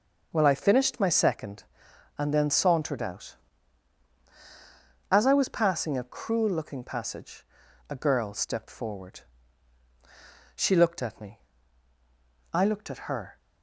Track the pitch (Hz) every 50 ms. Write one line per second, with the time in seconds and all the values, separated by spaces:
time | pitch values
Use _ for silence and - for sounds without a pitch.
0 | _ _ _ _ _ _ - 160 156 143 139 - - 196 208 262 262 - - -
1 | 208 180 - - - 143 117 - - 104 101 - - _ _ _ - - - -
2 | _ _ _ - 147 147 143 151 147 147 - - - 185 170 160 156 - 147 117
3 | 120 95 90 - - - - _ _ _ _ _ _ _ _ _ _ _ _ _
4 | _ _ _ _ _ _ _ - - - - - - - - - _ _ _ _
5 | _ _ 180 208 220 262 277 285 262 - - - 233 196 175 - - 160 143 127
6 | 123 _ - - - - 226 226 220 214 185 160 151 - - 131 123 - - 120
7 | 107 - - 85 - - - - _ _ _ _ _ _ _ _ _ - 147 127
8 | - 147 135 123 110 101 104 - - - - 113 - - - - 127 110 104 95
9 | 92 92 - - - _ _ _ _ _ _ _ _ _ _ _ _ _ _ _
10 | _ _ - - - - - - - _ _ - - - 190 170 170 165 - -
11 | 127 110 - - 107 101 110 _ _ _ _ _ _ _ _ _ _ _ _ _
12 | _ _ _ _ _ _ _ _ _ _ - 170 196 214 214 208 _ - 131 -
13 | - - 139 117 95 - - _ _ _ _ _